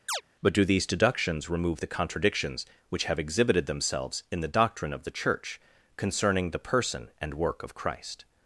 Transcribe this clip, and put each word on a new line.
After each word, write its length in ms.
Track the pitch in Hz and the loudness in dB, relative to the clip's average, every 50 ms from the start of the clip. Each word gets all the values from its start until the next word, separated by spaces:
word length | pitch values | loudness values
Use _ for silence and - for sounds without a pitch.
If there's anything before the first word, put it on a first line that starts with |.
| _ - - 605 _ _ _ _ | _ -6 -6 -6 _ _ _ _
But 100 | - 104 | 2 4
do 120 | 82 104 98 | 6 6 6
these 220 | 85 98 92 - | 6 4 2 2
deductions 640 | - 98 85 107 120 - - - 92 82 76 76 82 | 0 2 4 4 4 4 0 -2 -2 -2 -4 -2 -2
remove 320 | 85 85 85 85 80 - | -2 0 0 0 0 -2
the 60 | - | -4
contradictions 800 | - - - 90 - - 85 90 104 - - - 73 65 - - - - _ _ _ | -6 -2 -4 -4 -2 -2 0 0 2 2 0 -6 -4 -6 -8 -12 -12 -18 _ _ _
which 140 | - 87 - | -6 -4 -2
have 160 | - 82 78 | -2 -2 -2
exhibited 460 | 80 76 78 113 120 120 104 87 73 | -2 -2 2 2 4 4 4 2 2
themselves 580 | 73 73 71 - - - 69 65 65 - - - _ | 0 -4 -2 -2 -2 -2 -4 -6 -6 -8 -10 -8 _
in 80 | 98 87 | -4 -4
the 80 | 80 | -4
doctrine 460 | 78 - 110 113 113 - - - 76 71 | 0 2 2 2 2 0 -6 -6 -6 -6
of 100 | 71 - | -6 -8
the 80 | 85 | -10
church, 480 | - - - 135 - - - - - - _ _ _ _ _ _ _ | -8 -2 -2 -2 -2 -2 -6 -14 -14 -14 _ _ _ _ _ _ _
concerning 540 | - 107 98 - - - 101 95 92 90 85 | -4 -4 -2 -2 2 2 2 4 2 0 0
the 80 | 80 | -4
person 520 | - - - - 127 113 - - 67 58 - _ _ | -6 -2 0 0 2 2 0 -6 -8 -10 -14 _ _
and 140 | 76 76 71 | -8 -6 -2
work 300 | 73 85 76 - _ - | 0 0 -2 -2 _ -10
of 100 | 73 - | -12 -12
Christ? 500 | - - 82 62 - - - - - - _ _ _ _ | -4 -4 -4 -4 -4 -12 -14 -14 -16 -18 _ _ _ _